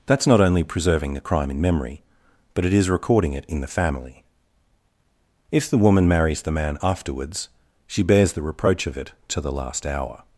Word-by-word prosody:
That's 135 +1 +2
not 120 -6 +7
only 90 -3 +4
preserving 80 -4 -1
the 70 - -9
crime 70 -2 -2
in 70 +3 -5
memory, 85 -8 -2 0.5
but 90 - -1
it 90 - 0
is 100 -2 +4
recording 90 - +2
it 70 - -9
in 80 -5 -5
the 65 - -8
family. 65 -5 -4 1.3
If 155 0 +1
the 140 - +3
woman 100 -5 +6
marries 80 -3 +2
the 80 - -5
man 75 -2 -3
afterwards, 90 -3 -4 0.4
she - - -1
bears 100 -4 +5
the 80 - -7
reproach 75 +1 -1
of - - -7
it - - -10 0.2
to - - -3
the 70 - -5
last 65 -3 -6
hour. 70 -3 -7
80 Hz, 190 wpm, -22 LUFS, 70-95 Hz, 1.3 s, not